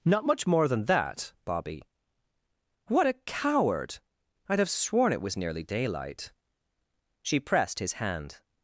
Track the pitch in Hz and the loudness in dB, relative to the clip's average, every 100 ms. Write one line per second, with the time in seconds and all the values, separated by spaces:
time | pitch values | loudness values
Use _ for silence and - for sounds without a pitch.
0 | 165 208 233 294 - 165 151 120 107 180 | 4 2 2 0 2 4 4 2 2 2
1 | 71 - - _ - 85 78 78 - _ | 0 -6 -12 _ -4 -4 -4 -10 -14 _
2 | _ _ _ _ _ _ _ _ _ 269 | _ _ _ _ _ _ _ _ _ 2
3 | 285 254 - - 285 294 143 82 65 - | 2 0 -10 -4 0 2 2 0 -4 -12
4 | _ _ _ _ - 196 190 - - 220 | _ _ _ _ -4 0 2 0 0 2
5 | 247 104 98 95 85 82 80 104 127 78 | 2 0 -2 -2 -2 -4 -4 -2 -2 -4
6 | 67 - - _ _ _ _ _ _ _ | -8 -10 -16 _ _ _ _ _ _ _
7 | _ _ - 147 - 185 95 - 92 - | _ _ -2 -2 2 0 2 -2 -6 -4
8 | 104 82 71 - _ _ | -4 -4 -8 -14 _ _